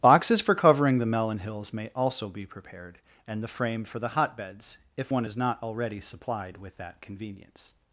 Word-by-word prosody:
Boxes 230 Hz, -2 st, +8 dB
for 200 Hz, -, +4 dB
covering 145 Hz, -6 st, +6 dB
the 120 Hz, -, 0 dB
melon 110 Hz, -1 st, 0 dB
hills 105 Hz, +1 st, -9 dB
may 110 Hz, 0 st, -8 dB
also 130 Hz, -3 st, -1 dB
be 100 Hz, 0 st, -12 dB
prepared 90 Hz, -2 st, -17 dB, 0.3 s
and 110 Hz, 0 st, -6 dB
the -, -, -6 dB
frame 115 Hz, -2 st, -3 dB
for 115 Hz, -, -10 dB
the 120 Hz, +1 st, -4 dB
hotbeds, 110 Hz, -7 st, -3 dB, 0.2 s
if 135 Hz, 0 st, -5 dB
one 130 Hz, -3 st, 0 dB
is 105 Hz, -1 st, -7 dB
not 125 Hz, -2 st, -1 dB
already 115 Hz, -2 st, -5 dB
supplied 100 Hz, -4 st, -8 dB
with 95 Hz, -1 st, -17 dB
that 85 Hz, 0 st, -14 dB
convenience. 100 Hz, 0 st, -15 dB
110 Hz, 190 wpm, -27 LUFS, 100-125 Hz, 0.3 s, Boxes